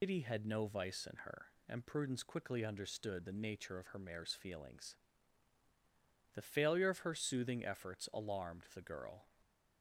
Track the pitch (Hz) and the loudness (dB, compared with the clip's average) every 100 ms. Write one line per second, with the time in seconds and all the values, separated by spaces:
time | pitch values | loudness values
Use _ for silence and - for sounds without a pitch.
0 | 196 185 117 113 107 107 107 104 92 - | 4 4 4 2 4 4 4 2 0 0
1 | - - - - - _ - 123 - 151 | -6 -6 -8 -8 -12 _ -6 -4 0 0
2 | 143 123 - - - 123 107 101 98 - | 2 0 -2 -6 0 2 2 0 -2 -2
3 | 110 92 85 101 110 104 - 92 - 101 | 0 0 -2 0 0 -2 -4 -6 -6 -8
4 | 92 85 82 - 95 82 67 60 - - | -6 -4 -4 -4 -4 -6 -8 -10 -12 -12
5 | _ _ _ _ _ _ _ _ _ _ | _ _ _ _ _ _ _ _ _ _
6 | _ _ _ - - 147 151 175 190 180 | _ _ _ -10 0 4 6 6 4 4
7 | 170 160 - 131 120 120 101 98 92 92 | -2 0 2 2 2 2 0 -2 -6 -6
8 | - - 107 98 87 85 - 95 - 73 | -4 -4 0 0 0 -6 -10 -12 -6 -6
9 | 57 - - _ _ _ _ _ | -6 -10 -16 _ _ _ _ _